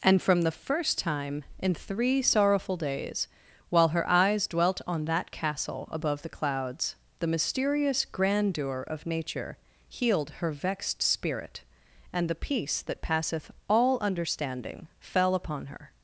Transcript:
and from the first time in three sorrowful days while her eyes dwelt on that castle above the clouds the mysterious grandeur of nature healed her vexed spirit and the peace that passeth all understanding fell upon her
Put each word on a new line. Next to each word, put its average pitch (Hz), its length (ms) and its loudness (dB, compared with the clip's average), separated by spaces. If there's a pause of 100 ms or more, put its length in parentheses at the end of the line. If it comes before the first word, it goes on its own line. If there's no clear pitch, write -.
and 190 180 6
from 175 200 4
the 165 100 4
first - 460 -2
time 147 460 -4 (160)
in 185 160 2
three 247 460 0
sorrowful 202 560 2
days 143 500 -4 (420)
while 165 200 6
her 165 200 0
eyes 196 380 4
dwelt 170 400 2
on 160 180 -2
that 160 260 -2
castle - 600 -4
above 151 320 -2
the - 80 -8
clouds 135 680 -4 (240)
the 165 80 2
mysterious 277 800 0
grandeur 185 840 0
of - 180 -6
nature 156 520 -4 (300)
healed 196 500 0
her 165 140 0
vexed 180 500 -4
spirit - 600 -4 (500)
and 175 160 0
the 165 60 0
peace - 480 -2
that - 200 -6
passeth 160 500 -2 (160)
all 247 320 4
understanding 160 880 -4 (120)
fell 185 340 2
upon 151 320 -4
her - 260 -14 (120)